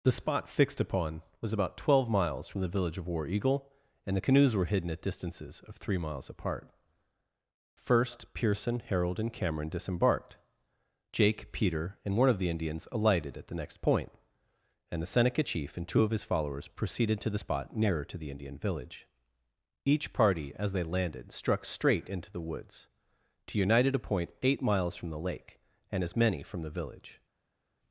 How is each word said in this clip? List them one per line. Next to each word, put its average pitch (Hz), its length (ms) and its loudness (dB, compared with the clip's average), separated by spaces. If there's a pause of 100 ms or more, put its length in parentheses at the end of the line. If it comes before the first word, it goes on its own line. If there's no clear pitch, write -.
The 127 80 4
spot - 380 -2
fixed - 320 2
upon 80 400 -2 (200)
was 107 120 -2
about 101 240 0
twelve 135 320 4
miles 82 380 0
from - 140 -4
the 92 60 0
village 87 300 0
of 85 100 -6
War 82 200 -2
Eagle, 117 440 0 (320)
and 95 140 0
the 95 100 0
canoes 135 300 6
were 92 120 2
hidden 87 240 0
at 82 120 -6
distances 82 640 -6
of - 100 -16
three 95 220 -2
miles 76 300 -4
apart. - 440 -6 (1000)
First - 580 0
Pearson, 117 460 0
Harold, 90 400 0
and 87 140 -2
Cameron 78 360 -2
disembarked; 90 680 0 (760)
Jake, - 400 2
Peter, 85 540 0
and 98 100 -2
one 127 140 4
of 110 80 4
the 90 140 0
Indians 80 420 -4
alighted 90 460 2
at 73 80 -14
the - 80 -10
next 80 260 -8
point; 98 320 0 (760)
and 82 100 -2
the 82 60 -2
Seneca 123 360 2
chief 76 360 -4
and 85 100 -6
two - 140 4
of 107 80 2
his 110 140 -2
followers 73 440 -2
proceeded 107 520 -2
to 110 100 -2
the 101 80 -2
spot - 400 -4
nearer 98 280 0
to - 140 -10
the 76 140 -8
Indian 69 260 -10
village. 82 480 -6 (800)
Each 147 260 0
party 85 440 2
as 101 160 -2
they 92 100 0
landed 82 500 -2
struck - 320 -2
straight - 460 0
into 92 220 -6
the 87 100 -6
woods, 80 460 -8 (580)
to - 140 -2
unite 113 260 6
at 135 100 2
a 120 40 0
point 87 320 -2 (100)
eight 135 180 2
miles 98 360 2
from 82 160 -6
the 78 80 -6
lake - 400 -6 (320)
and 95 100 0
as 87 140 -4
many 107 260 2
from 85 220 -8
the 78 60 -6
village. 76 500 -8 (720)